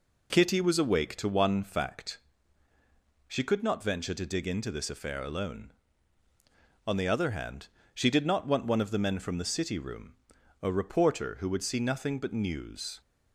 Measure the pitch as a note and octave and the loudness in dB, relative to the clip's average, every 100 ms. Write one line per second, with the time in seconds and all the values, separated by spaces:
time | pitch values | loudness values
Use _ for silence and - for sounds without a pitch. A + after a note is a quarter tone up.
0 | _ _ _ F3+ F3 F#3 F3+ E3+ C#3 F2 | _ _ _ 4 4 4 2 2 4 4
1 | D2+ - G#2 F#2+ G2 G2 G2 - C2+ - | 2 -2 0 4 4 4 0 -2 -4 -8
2 | - - _ _ _ _ _ _ _ _ | -14 -14 _ _ _ _ _ _ _ _
3 | _ _ _ - C3 G3+ A3 - G#2+ F2 | _ _ _ -4 2 2 2 0 0 -2
4 | E2+ F2+ F2 F#2+ F2+ F#2 A2+ D2 - D2 | -2 -4 -2 -2 0 -2 -2 -6 -6 -6
5 | D2 C#2 C2+ D#2+ F#2+ A1 A1 _ _ _ | -6 -6 -4 -4 -4 -6 -14 _ _ _
6 | _ _ _ _ _ _ _ _ - G2 | _ _ _ _ _ _ _ _ -2 0
7 | F#2 A#2 E3 F2+ A#1+ C2+ - _ _ - | 2 2 0 -2 -6 -10 -18 _ _ 0
8 | B2+ C#3+ D3 G3 C#3+ C#3 A#2+ A2+ G2+ G#2+ | 4 4 2 0 2 0 2 2 2 2
9 | G2+ F#2+ G2+ F2 F2 - E3 F#2+ C2 A1+ | 0 0 -2 -2 -2 -2 -2 -4 -4 -10
10 | E2+ - _ - _ _ G2 F#2 G2 - | -14 -20 _ -20 _ _ 0 0 0 4
11 | E3+ - B1+ G#1+ F#2+ F#2+ - B2 A#2+ C3+ | 4 2 -6 -4 -2 -2 -2 0 0 -2
12 | C#3+ C#3 C3 A2+ G2 D2 A#1 G#1+ - - | -4 -4 -2 -2 -2 -2 -8 -10 -12 -12
13 | _ _ _ | _ _ _